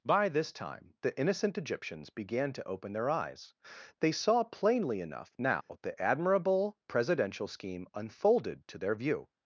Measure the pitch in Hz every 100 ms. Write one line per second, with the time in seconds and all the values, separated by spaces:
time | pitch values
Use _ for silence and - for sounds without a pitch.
0 | - 190 202 147 156 - 80 60 - _
1 | 135 - 147 202 208 196 143 95 - 80
2 | 73 - 101 117 139 135 - 95 101 104
3 | 123 156 76 65 - _ - - - _
4 | 160 156 - 233 226 - 202 247 160 101
5 | 85 64 - - 127 87 - - 95 -
6 | 95 135 180 196 180 190 202 - - 123
7 | 123 160 101 - 101 - 98 90 90 104
8 | 110 - 202 233 110 69 - 85 92 107
9 | 135 92 - _